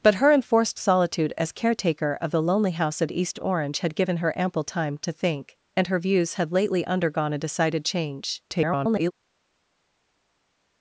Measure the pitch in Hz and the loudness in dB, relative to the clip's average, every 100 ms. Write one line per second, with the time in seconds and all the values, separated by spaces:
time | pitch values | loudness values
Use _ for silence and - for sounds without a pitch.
0 | 214 190 277 294 - 226 226 - - 185 | 4 4 4 4 4 2 2 -2 2 2
1 | 175 - 156 - 160 - 226 233 180 151 | 2 0 -2 -2 -6 -2 -2 0 0 0
2 | 147 143 165 165 160 202 202 165 156 - | -2 -2 -2 0 2 2 2 0 -2 0
3 | 151 - 180 - 185 180 143 147 170 156 | -2 0 -4 -4 -2 -2 -2 -2 -4 0
4 | 185 170 165 - 185 165 151 180 156 143 | 0 0 -2 0 -2 -2 -4 -4 -4 -4
5 | - 156 180 147 - _ _ - 180 185 | -8 -2 -2 -2 -8 _ _ -2 0 0
6 | 185 190 170 - 160 180 208 185 - 185 | 2 2 2 -2 0 0 0 0 0 0
7 | 170 156 151 147 151 - 160 156 - 180 | 0 0 -2 -2 -4 0 0 0 -2 -4
8 | 156 139 - - _ - 156 139 139 220 | -4 -6 -8 -10 _ -2 0 0 0 0
9 | 170 _ _ _ _ _ _ _ _ _ | -2 _ _ _ _ _ _ _ _ _
10 | _ _ _ _ _ _ _ _ | _ _ _ _ _ _ _ _